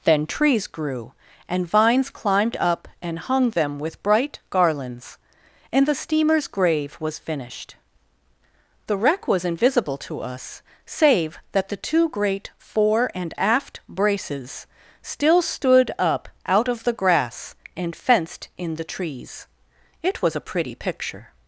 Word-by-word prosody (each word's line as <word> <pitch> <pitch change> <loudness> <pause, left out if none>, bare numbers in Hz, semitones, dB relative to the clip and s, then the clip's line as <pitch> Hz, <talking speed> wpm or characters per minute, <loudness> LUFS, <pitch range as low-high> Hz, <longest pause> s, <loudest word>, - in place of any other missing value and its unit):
Then 155 -2 +4
trees 265 - +2
grew 135 -6 -6 0.3
and 180 0 -2
vines 230 +8 +4
climbed 205 +1 +1
up 175 -1 0
and 170 -2 -5
hung 255 +7 +1
them 145 -6 -1
with 160 +2 -7
bright 220 +8 +2
garlands, 140 -9 0 0.5
and 275 +1 +4
the 295 - +2
steamer's 310 +1 +2
grave 160 -6 0
was 155 -1 -4
finished. 135 -6 -8 1.1
The 205 - -1
wreck 290 - +2
was 180 -2 +1
invisible 175 - +1
to - - -8
us, 125 0 -9 0.2
save 195 - +3
that 195 -1 0
the 205 - -4
two 325 - +2
great 200 -4 -2
fore 220 +3 +1
and 180 -3 -5
aft 230 +7 +1
braces 185 -10 -2 0.3
still 325 +4 +3
stood 255 -5 +4
up - - 0 0.2
out 210 +7 +3
of 240 -2 -2
the 240 - +1
grass 175 - 0 0.2
and 170 -1 -4
fenced 205 -10 +1
in 165 -3 -4
the 165 +1 -6
trees. 160 -6 -8 0.6
It 375 +3 -1
was - - +1
a - - -6
pretty - - -3
picture. - - -6
195 Hz, 140 wpm, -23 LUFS, 160-245 Hz, 1.1 s, Then